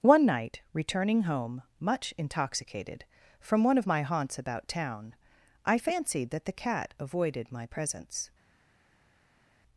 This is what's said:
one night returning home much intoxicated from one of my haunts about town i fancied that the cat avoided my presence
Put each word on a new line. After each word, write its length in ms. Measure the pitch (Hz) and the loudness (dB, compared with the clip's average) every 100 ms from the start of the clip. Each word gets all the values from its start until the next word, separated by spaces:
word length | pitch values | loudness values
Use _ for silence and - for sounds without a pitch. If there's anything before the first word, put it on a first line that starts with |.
one 240 | 233 311 | 10 10
night 380 | 262 127 113 - _ | 8 4 -2 -12 _
returning 500 | 160 - 190 196 226 | -4 -2 0 2 2
home 380 | 175 143 117 123 - _ | 2 0 -2 -8 -12 _
much 320 | 170 254 - - | -2 -2 -4 -6
intoxicated 880 | 147 - 135 - - 104 90 82 - _ - _ | -4 -2 -2 -4 -6 -10 -10 -12 -16 _ -20 _
from 240 | - 220 | 0 4
one 140 | 233 269 | 4 4
of 100 | 190 | 2
my 160 | 151 | 0
haunts 360 | 139 160 143 - | 0 -2 -2 -6
about 280 | 131 120 - | -6 -6 -6
town 480 | 175 143 107 107 - _ _ _ _ - | -6 -4 -8 -12 -20 _ _ _ _ 0
i 120 | |
fancied 540 | 233 - 359 294 151 123 | 2 2 -2 -2 -4 -4
that 160 | 156 | -6
the 80 | - | -8
cat 400 | - 247 196 - - | -6 -4 -4 -6 -10
avoided 520 | 139 175 165 135 113 | -6 -2 -2 -2 -8
my 140 | 120 | -10
presence 680 | 117 - 151 87 - - - _ _ _ _ _ _ _ _ _ _ _ _ _ _ | -8 -6 -6 -6 -10 -10 -10 _ _ _ _ _ _ _ _ _ _ _ _ _ _